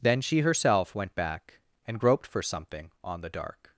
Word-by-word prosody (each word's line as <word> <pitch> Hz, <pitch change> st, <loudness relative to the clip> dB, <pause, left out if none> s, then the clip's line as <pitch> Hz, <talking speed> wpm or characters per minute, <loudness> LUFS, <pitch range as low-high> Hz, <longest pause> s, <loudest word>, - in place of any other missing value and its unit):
Then 120 Hz, +2 st, +4 dB
she 160 Hz, +5 st, +2 dB
herself 150 Hz, -, +3 dB
went 100 Hz, -2 st, -6 dB
back 80 Hz, -2 st, -5 dB, 0.3 s
and 115 Hz, 0 st, -7 dB
groped 125 Hz, +4 st, +4 dB
for -, -, -4 dB
something 75 Hz, +2 st, -7 dB
on 85 Hz, -1 st, -8 dB
the 85 Hz, -, -9 dB
dark. -, -, -10 dB
105 Hz, 190 wpm, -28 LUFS, 85-125 Hz, 0.3 s, Then